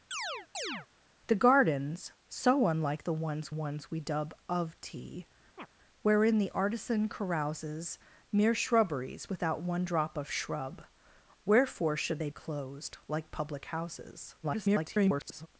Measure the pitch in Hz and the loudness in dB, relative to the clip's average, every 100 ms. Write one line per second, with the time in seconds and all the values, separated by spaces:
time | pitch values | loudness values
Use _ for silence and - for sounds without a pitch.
0 | _ 1077 762 508 349 - 453 226 143 _ | _ -6 -4 -6 -10 -8 -6 -6 -10 _
1 | _ _ - 202 247 277 196 139 143 165 | _ _ -2 4 6 6 4 2 -2 -6
2 | - _ _ - 160 277 196 160 151 147 | -10 _ _ 0 2 4 4 2 0 -2
3 | - 160 160 151 151 156 151 151 - 160 | -2 -2 -2 -4 -4 -4 -4 -6 -6 -6
4 | 147 151 156 - - 180 165 - - - | -2 -2 -2 -8 -4 -2 -2 -6 -12 -10
5 | 123 135 - _ - - 302 _ _ _ | -10 -12 -14 _ -20 -18 -18 _ _ _
6 | 208 214 220 220 196 - 202 220 - 220 | 2 4 4 4 2 0 -2 -2 -2 0
7 | 214 - 190 165 147 156 151 151 170 - | 0 -2 -2 0 -2 -4 -6 -6 -8 -12
8 | - - _ 202 214 226 - 233 190 139 | -16 -20 _ 2 4 2 4 4 4 0
9 | 131 135 - 185 165 151 175 175 175 170 | -4 -10 -6 -2 0 0 -2 -2 2 2
10 | 156 151 139 - - 151 135 156 - _ | 0 -2 -6 -6 -4 -4 -4 -10 -18 _
11 | - - _ _ - 220 262 - 160 151 | -20 -20 _ _ 6 6 6 0 0 0
12 | - 147 151 - - 147 131 139 - - | -2 -2 -4 -6 -6 -6 -6 -8 -12 -14
13 | - 156 - - 147 143 - 160 170 - | -4 -4 -4 -6 -4 -4 -6 -4 -4 -8
14 | - - - - 151 208 196 202 160 208 | -14 -14 -16 -6 -2 2 4 2 2 4
15 | 196 143 - - 160 | 4 4 -2 -14 -16